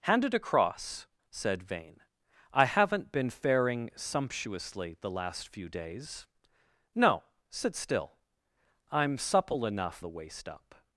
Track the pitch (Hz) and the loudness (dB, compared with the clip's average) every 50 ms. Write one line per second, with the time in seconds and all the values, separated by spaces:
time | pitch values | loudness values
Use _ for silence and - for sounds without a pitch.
0 | - - 208 247 247 269 240 220 - - - 135 95 87 - - - - - - | 2 2 2 2 2 0 0 -2 0 4 4 4 4 4 0 -6 -12 -12 -12 -12
1 | - _ _ _ _ _ - - - 107 95 90 92 92 92 85 82 80 82 _ | -14 _ _ _ _ _ -12 -4 -2 -2 -2 -2 -4 -8 -8 -8 -8 -14 -20 _
2 | _ _ _ _ _ _ _ - _ _ - 135 135 123 - 202 208 185 - - | _ _ _ _ _ _ _ -20 _ _ 4 4 4 6 6 4 4 4 2 -4
3 | - - - 143 131 123 - - - 143 131 131 123 123 120 117 117 - _ - | -4 -4 -4 -2 -2 -2 -4 -2 2 4 4 4 4 2 0 -2 -6 -8 _ -12
4 | - - - 143 139 123 - - - 113 98 87 - - - 98 90 85 82 _ | -10 -2 -2 -2 -2 -2 -6 -8 -6 -6 -6 -6 -8 -8 -8 -6 -6 -6 -8 _
5 | - 101 92 92 90 90 87 - - - - 104 90 82 - 87 82 82 85 80 | -8 -6 -4 -4 -4 -6 -6 -8 -12 -12 -12 -12 -10 -8 -8 -8 -8 -8 -10 -10
6 | 80 - - - - _ _ _ _ _ _ _ _ _ _ _ _ _ _ 233 | -12 -12 -14 -16 -16 _ _ _ _ _ _ _ _ _ _ _ _ _ _ 6
7 | 247 196 107 80 _ _ _ _ _ _ - - - 233 - - - - 139 98 | 6 6 6 4 _ _ _ _ _ _ -10 -4 -4 -4 -4 -4 -4 0 0 -2
8 | 71 - _ _ _ _ _ _ _ _ _ _ _ _ _ _ _ _ - 151 | -2 -4 _ _ _ _ _ _ _ _ _ _ _ _ _ _ _ _ 0 2
9 | 147 143 139 127 - - - 190 - - - 131 117 107 101 101 92 85 - - | 2 2 0 -2 -2 4 4 4 4 4 -2 0 0 0 0 0 -2 -2 -4 -8
10 | 95 85 82 82 80 78 - - - 82 76 73 _ _ - - _ _ _ | -12 -10 -10 -10 -12 -12 -14 -14 -12 -12 -14 -14 _ _ -20 -20 _ _ _